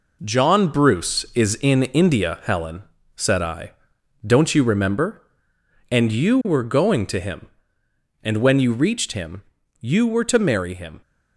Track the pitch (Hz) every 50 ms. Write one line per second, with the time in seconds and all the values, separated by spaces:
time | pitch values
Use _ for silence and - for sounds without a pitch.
0 | _ _ _ _ - 107 107 127 131 156 185 208 202 160 - 139 147 139 101 85
1 | 82 - - - - - - 120 113 98 107 - - 139 135 131 131 127 - 147
2 | 180 185 143 107 90 82 85 - - - 101 87 82 80 80 92 98 _ _ _
3 | _ _ _ - - - 101 90 87 82 82 82 - - _ _ _ _ _ _
4 | _ _ _ _ - 107 120 135 165 - - 156 127 117 104 101 98 98 101 101
5 | 156 208 - - _ _ _ _ _ _ _ _ _ _ _ _ _ _ 131 120
6 | 117 113 110 113 147 208 254 262 - 202 160 135 117 117 120 135 175 226 202 123
7 | 98 - - 95 80 98 82 - - _ _ _ _ _ _ _ _ _ _ _
8 | _ _ _ _ _ 110 110 107 117 135 135 139 131 120 113 117 151 208 240 233
9 | - - - 104 85 78 85 98 _ _ _ _ _ _ _ _ - 113 151 214
10 | 240 233 220 233 233 233 247 233 220 160 113 95 90 87 92 90 92 80 78 -
11 | _ _ _ _ _ _ _